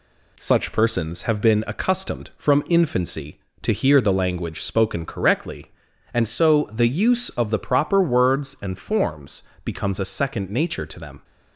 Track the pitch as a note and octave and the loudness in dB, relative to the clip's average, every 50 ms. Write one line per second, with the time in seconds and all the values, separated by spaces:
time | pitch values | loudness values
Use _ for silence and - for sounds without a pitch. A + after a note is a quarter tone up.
0 | _ _ _ _ _ _ _ _ - - B2+ A#2 - - - A2 A2 A2+ - F#2 | _ _ _ _ _ _ _ _ 0 0 0 0 0 -2 0 2 2 2 2 -2
1 | D#2+ D#2+ E2 - - - A2 G#2 G#2 A2+ G#2+ G#2 G#2+ - G#2 - - - F#2+ - | -2 -2 -6 -4 -2 -2 -2 2 2 4 4 2 0 -4 -8 -4 -2 -2 -2 -2
2 | - - F2 C2 - - - _ - - C#3+ D3 D3 - E3+ E3+ E3+ D3 - F#2+ | -2 -4 -6 -8 -8 -16 -16 _ 2 2 2 2 2 2 2 2 2 2 0 -2
3 | F2 - - D#2+ C#2+ D2 - _ _ _ _ _ - - G#2+ - - C3+ C#3+ C3+ | -2 -2 -4 -8 -8 -10 -14 _ _ _ _ _ -2 -2 0 2 4 4 6 6
4 | A2 G2+ F#2+ F#2+ F#2 F#2 F2 E2+ F2 E2 D#2+ - - - - A2+ A2+ G#2+ - E2+ | 6 4 2 2 2 0 0 -2 -4 -6 -6 -6 -8 -2 2 2 2 2 0 -6
5 | E2 - - F2 F#2+ D3+ G3+ - - F#2 D2+ D2 C#2+ _ - _ _ _ _ _ | -6 -6 -6 0 2 2 2 0 -4 -10 -10 -10 -12 _ -20 _ _ _ _ _
6 | _ _ - A#2+ A#2 A2+ - - E3 D#3+ D#3 D3 D3 - A2 A2 A#2+ A#2+ B2+ E3 | _ _ 0 0 0 0 2 2 4 4 4 4 2 -2 0 0 2 2 2 2
7 | G#3 A#3+ B3 A#3+ - - - - A#2 G#2 A2 G2+ - - B2+ C3 D#3+ - G3 G3 | 2 2 2 2 -2 -4 -2 -2 -2 0 -2 -4 -2 0 0 0 0 2 2 2
8 | F#3 C#3+ A#2+ B2 B2 B2+ C3+ C#3+ C#3+ - - - - F#2+ F#2 - - - G#3 A3 | 2 2 2 2 4 4 2 0 -2 -8 -8 -6 -6 -6 -6 -6 -4 -2 0 0
9 | F3+ E2+ D#2 D2+ C#2 C2+ - - - - _ - - - - - - G2 F#2+ - | 0 0 -2 -8 -12 -12 -12 -12 -14 -18 _ -8 -8 -8 -4 -2 -2 -2 0 0
10 | F#2+ - - - C#3 C3+ - G#2+ G2 F2 G2+ B2 E3 E3 - - D2+ D2 - - | -2 -2 0 -2 -2 -2 -2 -6 -4 -2 -2 -2 -2 -2 -2 -6 -6 -8 -8 -10
11 | E2 C#2+ C#2 C#2+ _ _ _ _ _ _ _ | -10 -12 -12 -16 _ _ _ _ _ _ _